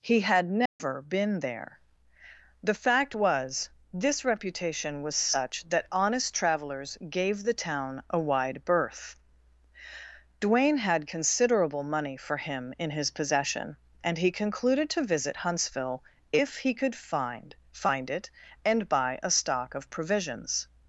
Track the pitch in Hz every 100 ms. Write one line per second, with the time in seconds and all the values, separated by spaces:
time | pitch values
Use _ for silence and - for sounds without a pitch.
0 | - 233 196 185 180 202 247 _ 135 135
1 | 143 185 208 190 135 113 - - _ _
2 | _ _ - - - _ 185 208 254 247
3 | 277 214 196 143 131 127 - - _ 180
4 | 262 285 262 214 190 - 175 151 151 143
5 | 151 143 - 143 127 - 165 170 - 185
6 | 202 247 - - 175 156 147 139 139 -
7 | 165 180 190 208 208 233 170 147 135 135
8 | - 170 151 135 131 - - 175 123 -
9 | - - _ _ _ _ _ - - -
10 | - - _ _ 208 233 285 294 208 165
11 | 151 165 156 - 240 226 160 143 143 151
12 | 143 135 - 147 147 135 123 - 165 151
13 | 143 - 147 147 139 - - 151 _ -
14 | - 165 185 - 208 - 247 269 302 -
15 | 240 156 143 - 180 175 - 139 131 127
16 | - _ _ - 277 - 262 247 269 233
17 | - 151 123 117 143 - - - - 135
18 | 131 156 - - - - 208 226 190 143
19 | 127 131 180 - - 131 127 139 - -
20 | 160 208 165 117 - - - _